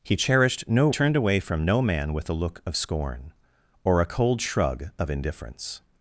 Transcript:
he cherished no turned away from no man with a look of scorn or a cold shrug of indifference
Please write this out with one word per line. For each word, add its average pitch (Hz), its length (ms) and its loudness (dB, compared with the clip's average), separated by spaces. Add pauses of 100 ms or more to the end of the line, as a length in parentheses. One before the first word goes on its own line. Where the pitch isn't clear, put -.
he - 120 2
cherished 131 520 2
no 127 220 4
turned 147 260 2
away 101 240 2
from 80 260 -2
no 110 160 2
man 78 320 -2
with 76 160 -6
a 82 40 -2
look 85 320 -4
of 85 120 -6
scorn 69 580 -6 (500)
or 90 180 4
a 85 40 4
cold 120 360 0
shrug 69 480 -2 (100)
of 76 100 -2
indifference 69 720 -8 (200)